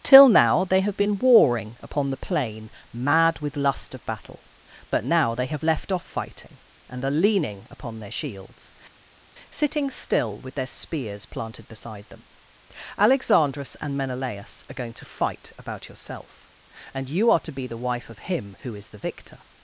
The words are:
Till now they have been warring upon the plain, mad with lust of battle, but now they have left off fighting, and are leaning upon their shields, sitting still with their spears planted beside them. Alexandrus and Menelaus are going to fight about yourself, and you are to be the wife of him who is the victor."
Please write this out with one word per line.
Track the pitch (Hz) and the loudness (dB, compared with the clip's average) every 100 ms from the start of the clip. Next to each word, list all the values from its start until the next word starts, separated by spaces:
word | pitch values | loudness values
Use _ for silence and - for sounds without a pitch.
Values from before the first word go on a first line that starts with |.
Till | - 269 269 | 10 10 10
now | 175 117 127 | 8 6 2
they | 185 190 | 2 2
have | 196 - | 0 0
been | 202 202 | 0 2
warring | 254 233 143 117 107 117 | 6 8 8 2 -4 -12
upon | - 147 139 | -6 -2 -2
the | 135 | -4
plain, | - 139 120 107 110 - - | -2 -2 -2 -6 -12 -16 -14
mad | 120 135 160 165 160 | -6 0 2 2 0
with | 147 143 | -6 0
lust | 139 131 - | 0 0 -6
of | 127 - | -8 -8
battle, | 110 - - - - - - - | -8 -10 -18 -20 -20 -20 -20 -4
but | 127 | -2
now | 110 170 123 117 | 2 2 2 -2
they | 127 | -4
have | 151 | -2
left | 160 160 - | 0 0 -2
off | 180 | -6
fighting, | - - 120 - - 147 - _ - | -4 -6 -6 -10 -16 -20 -20 _ -12
and | 127 | -6
are | 135 | -2
leaning | 147 202 202 127 101 107 | 2 2 2 -2 -6 -14
upon | - 127 113 | -10 -10 -8
their | 104 | -8
shields, | - 147 98 - - - - - - - _ - - - | -8 -8 -8 -14 -16 -18 -18 -20 -20 -20 _ -20 -20 -10
sitting | - 294 302 277 | -2 0 0 -2
still | - - 170 117 107 | -2 0 0 0 -4
with | 127 | -8
their | 131 131 | -6 -2
spears | - - 160 113 104 | -2 0 -2 -4 -6
planted | - 135 113 - 104 | -8 -6 -6 -8 -10
beside | 113 117 107 101 | -10 -8 -10 -12
them. | - - - - - _ - - - | -18 -20 -20 -20 -20 _ -18 -14 2
Alexandrus | 214 262 - 190 143 135 139 - | 4 4 4 4 4 -2 -6 -4
and | 143 139 | -2 -2
Menelaus | 135 127 131 101 113 - - | -2 -4 -4 -6 -4 -6 -4
are | |
going | - 120 | -8 -6
to | 113 | -8
fight | - - 131 - - - | -14 -4 -2 -2 -14 -12
about | - 107 - | -10 -10 -10
yourself, | - - 127 - - - _ _ - - | -10 -10 -10 -12 -20 -20 _ _ -20 -10
and | 135 131 | -8 -2
you | 160 233 | 2 4
are | 202 | 4
to | - | 0
be | 139 127 | -6 -6
the | 117 | -4
wife | 123 120 - | -4 -4 -6
of | 113 | -14
him | - 170 101 95 | -6 -4 -4 -10
who | 127 | -8
is | 104 - | -8 -10
the | 104 | -8
victor." | 175 - - - - - | -8 -8 -18 -18 -20 -20